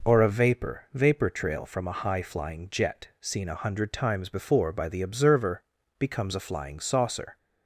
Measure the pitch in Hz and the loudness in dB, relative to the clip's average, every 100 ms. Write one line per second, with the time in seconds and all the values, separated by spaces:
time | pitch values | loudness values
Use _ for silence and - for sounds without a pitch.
0 | 117 117 107 107 120 120 - - _ 131 | 6 6 6 4 2 2 -4 -10 _ 2
1 | 143 147 117 - 90 76 - 95 90 87 | 2 4 0 0 -4 -4 -6 -6 -4 -4
2 | 101 92 - - 78 80 95 - 101 - | -2 -2 -4 -6 -6 -8 -8 0 0 -2
3 | - _ - 104 90 76 110 101 107 - | -18 _ -8 -6 -4 -4 -4 -2 -4 -2
4 | 120 98 92 95 - 139 80 - 80 92 | -2 -2 -4 -8 2 2 2 -2 -4 -4
5 | 92 113 147 147 101 90 _ _ _ _ | -6 2 4 4 2 -4 _ _ _ _
6 | 135 - 98 92 - 82 71 76 - 131 | -4 -2 -4 -4 -4 -8 -8 -10 -2 0
7 | 120 - - - _ _ | 0 -4 -12 -16 _ _